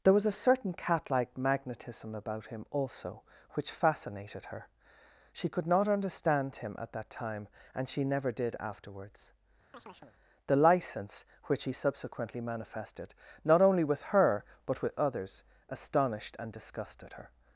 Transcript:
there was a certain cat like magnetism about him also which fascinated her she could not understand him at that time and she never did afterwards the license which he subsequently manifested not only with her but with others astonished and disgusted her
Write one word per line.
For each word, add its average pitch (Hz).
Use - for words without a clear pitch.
there 190
was 202
a 214
certain 254
cat -
like 127
magnetism 127
about 110
him 110
also 127
which -
fascinated 104
her -
she -
could 160
not 185
understand 165
him 104
at -
that 110
time 107
and 131
she -
never 139
did 120
afterwards 101
the 139
license 151
which -
he 131
subsequently 123
manifested 113
not 160
only 190
with 143
her 120
but -
with -
others 117
astonished 131
and 113
disgusted -
her -